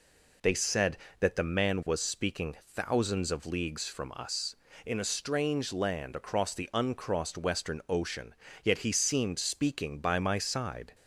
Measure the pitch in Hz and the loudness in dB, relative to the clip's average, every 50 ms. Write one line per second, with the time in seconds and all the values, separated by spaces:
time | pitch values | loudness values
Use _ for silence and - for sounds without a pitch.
0 | _ _ _ _ _ _ _ _ - 95 92 - - - - 110 101 90 78 - | _ _ _ _ _ _ _ _ 4 4 4 4 0 2 4 4 4 4 2 -2
1 | - - - _ 101 90 - - 85 82 87 95 98 98 95 95 85 85 80 78 | -14 -20 -2 _ 2 4 4 2 0 2 2 4 4 4 2 2 2 0 0 0
2 | - - - - 101 98 - - 87 78 71 - - - - - - - 127 120 | 0 -4 -2 -2 -2 -2 -2 -2 -4 -4 -4 -10 -18 -10 -6 -6 -2 2 2 2
3 | 110 95 101 95 90 80 85 80 - 82 85 90 87 80 78 78 - - - - | 2 2 2 0 0 0 -2 -4 -2 -2 -2 0 0 -2 -4 -6 -8 -8 -6 -8
4 | 69 65 - - - - - - - - - _ _ - - - - - 120 107 | -8 -8 -8 -10 -8 -6 -4 -4 -4 -6 -10 _ _ -20 -20 -16 -8 -4 -4 -2
5 | 101 - - - - - 147 147 147 151 147 143 127 - 98 92 101 101 90 80 | -2 -2 -4 -4 -2 -2 0 0 2 2 0 0 0 -2 0 0 0 0 0 -2
6 | 69 65 - - - - - 104 98 - - - 90 - - 113 123 127 123 - | -6 -6 -8 -10 -6 0 2 2 2 2 -2 -6 -8 -2 0 2 2 2 -2 -4
7 | - - 101 85 80 - - 87 82 90 87 - - - 80 76 - - 92 87 | -2 0 0 0 0 -2 -6 0 0 0 0 0 -2 -4 -6 -6 -2 0 0 0
8 | 85 - - - 60 58 - _ - - - - - 107 98 - - 113 101 - | 0 -2 -4 -8 -8 -12 -16 _ -20 -20 -20 -2 2 2 2 4 2 0 0 2
9 | - - 147 135 120 98 87 - - - - - 147 147 - - - 76 71 73 | 0 2 2 0 0 0 -2 -2 -2 -4 -2 0 0 -2 0 -2 -6 -6 -6 -2
10 | 73 87 87 90 92 95 98 101 - - - 131 123 95 64 60 60 - - _ | 0 2 2 2 2 2 2 0 0 -2 -2 -2 -4 -4 -6 -8 -12 -14 -18 _
11 | _ | _